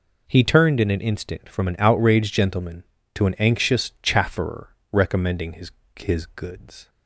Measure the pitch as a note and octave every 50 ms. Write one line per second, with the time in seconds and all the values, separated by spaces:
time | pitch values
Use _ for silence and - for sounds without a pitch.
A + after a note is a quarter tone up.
0 | _ _ _ _ _ _ - C3 B2 - - D#3+ E3 D#3+ D3 A#2 A2 G2+ G2+ F#2+
1 | - A2 G#2 - - - E2+ - _ - - - F#2+ F#2 F2+ F2+ G#2 A2 A2+ F#2+
2 | A2+ A2+ A2 A2 G#2 G2+ - - G2+ F#2+ - F#2 F2+ E2+ E2+ F2 - _ _ _
3 | _ _ _ - G#2 F#2+ F#2 - G#2+ A#2 A#2+ - - - B2+ A2+ - - _ _
4 | - - - G#2 G2 - - - E2+ - D#2 D#2 - - _ _ _ _ - G2+
5 | F#2+ - - F#2+ F2+ F2+ F2+ F2 F2+ E2 D#2 - F2 - _ _ _ _ _ -
6 | - - E2+ E2 D#2 - _ - F2+ F2+ F2+ - - - - - - _ _ _
7 | _